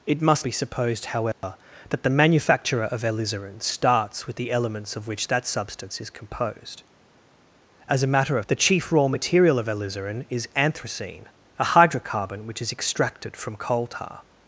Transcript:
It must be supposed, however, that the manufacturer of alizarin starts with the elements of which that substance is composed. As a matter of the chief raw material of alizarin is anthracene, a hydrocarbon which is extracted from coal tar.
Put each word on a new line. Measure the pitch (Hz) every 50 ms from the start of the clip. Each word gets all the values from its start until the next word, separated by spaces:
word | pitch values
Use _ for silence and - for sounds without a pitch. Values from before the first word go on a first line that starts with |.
| _
It | - 151 151
must | 156 156 - -
be | - 123
supposed, | - - 135 - - - 123 120 113 - -
however, | - - 117 113 113 110 _ - 95 95 _ - - - - - -
that | - 135
the | - 131
manufacturer | 135 143 151 160 165 151 - - 151 - - - 139 117 110
of | 107 127 113
alizarin | 117 113 110 113 110 104 104 98 101 98 98 113
starts | - - - - - 127 123 113 107 101 - - -
with | - 117
the | - 123 117
elements | 123 123 120 113 107 107 104 - -
of | 110 107
which | 113 107 104 -
that | - 127 123 -
substance | - - 120 101 - - - - 95 - -
is | 110 -
composed. | - - 110 104 - - 123 107 104 - - - - - _ _ _ _ _ _ _ _ _ _ _ _ _ _ _ _ _ _ _ _ -
As | - 143 131
a | 135 135
matter | 139 135 135 - 147 113
of | 104
the | - 135
chief | - - - 190 175 - -
raw | 165 156 139
material | 135 131 131 - - 175 180 180 165 139 123
of | 107
alizarin | 113 107 104 104 98 98 101 98 101 107 120 135 _
is | 123 120 113 - _
anthracene, | 143 139 156 151 - - 113 - - 107 90 82 85 - - _ _ _ _ _ -
a | 120
hydrocarbon | - - 175 170 165 147 123 - - - 107 98 95 101 101 107
which | 113 107 -
is | 120 110
extracted | - - - - - - 139 120 - - - - -
from | - - - 107
coal | - - - 123 120 120
tar. | 117 - - - - - - - _ _ _ _